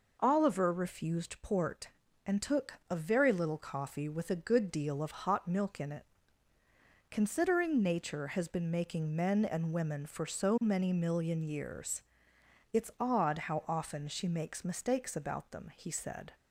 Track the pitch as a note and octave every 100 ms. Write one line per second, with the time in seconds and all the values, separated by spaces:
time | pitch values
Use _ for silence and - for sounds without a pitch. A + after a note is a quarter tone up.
0 | _ - B3 D#4 D4+ F#3 F3+ F3 F3+ -
1 | D#3 E3+ E3+ - - G3 D#3+ - - _
2 | _ _ - G3+ - C#4+ - - _ F3
3 | D#3 A#3 C#4 F#3 D#3+ D3+ - C#3 C#3 -
4 | D3 D#3 - F3+ - A#3+ G3 D#3 D3 C#3+
5 | D#3 - - G3 - F#3 G3 - C#3+ D3
6 | - _ _ _ _ _ _ _ _ _
7 | _ - G#3 - F4 F4 E4+ C#4+ F#3 E3+
8 | - D3 C#3+ G3 E3+ F3+ E3+ E3+ E3+ E3
9 | D#3 D#3 F3+ G3+ G#3+ E3 E3 E3 D#3 D3
10 | D3 - D#3 - G3 A#3 A3 F#3+ F#3 F3+
11 | E3+ E3+ E3 E3 D#3 D3 B2+ - - -
12 | _ _ _ _ _ _ _ A3+ - _
13 | B3+ A#3+ D#3 D#3+ - D#3 - E3 - D3+
14 | D3 - F#3 E3 D#3 - F3 F3+ - B3+
15 | B3+ D#3 D3 C#3+ - - E3 - - -
16 | - - - - _